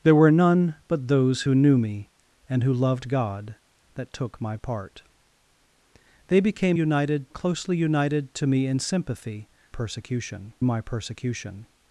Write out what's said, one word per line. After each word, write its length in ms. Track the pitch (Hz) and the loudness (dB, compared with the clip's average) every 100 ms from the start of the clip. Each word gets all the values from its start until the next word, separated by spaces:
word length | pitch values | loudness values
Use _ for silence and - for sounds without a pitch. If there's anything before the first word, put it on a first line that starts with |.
There 120 | 160 | 6
were 160 | 151 156 | 8 8
none 440 | 160 180 175 175 156 _ | 8 6 4 2 -4 _
but 200 | 160 127 | -6 2
those 360 | 139 131 127 | 2 2 0
who 120 | 143 | 2
knew 240 | 135 143 131 | 4 6 4
me, 320 | 110 101 101 _ _ _ _ | 2 -6 -12 _ _ _ _
and 140 | 131 | -2
who 100 | 127 | 0
loved 360 | 123 131 127 127 | 0 0 -2 -4
God, 460 | 135 110 98 107 110 _ _ _ - | -4 -4 -6 -12 -18 _ _ _ -14
that 180 | 123 | -14
took 260 | - 127 - | -8 -10 -6
my 160 | 110 110 | -8 -8
part. 460 | - 110 95 - _ _ _ _ _ _ _ _ _ _ _ _ _ | -8 -8 -10 -18 _ _ _ _ _ _ _ _ _ _ _ _ _
They 120 | 185 | 2
became 380 | 208 - 185 | 2 0 0
united 560 | 170 156 147 143 151 131 | 0 2 0 0 -4 -6
closely 500 | - 180 170 - 175 | -6 -4 -4 -4 -2
united 560 | 160 151 143 151 135 - | 0 0 0 -2 -6 -4
to 100 | 139 | 0
me 200 | 135 131 | 0 0
in 140 | 135 | -2
sympathy 680 | - 185 175 120 117 107 107 _ _ | -2 -4 -4 -8 -10 -14 -16 _ _
persecution 840 | - 113 - - 123 - 98 101 _ | -8 -8 -10 -6 -6 -6 -14 -16 _
my 180 | 127 113 | -2 -2
persecution. 880 | - 117 - 113 123 117 104 95 113 _ _ | -4 -8 -8 -8 -8 -8 -12 -16 -20 _ _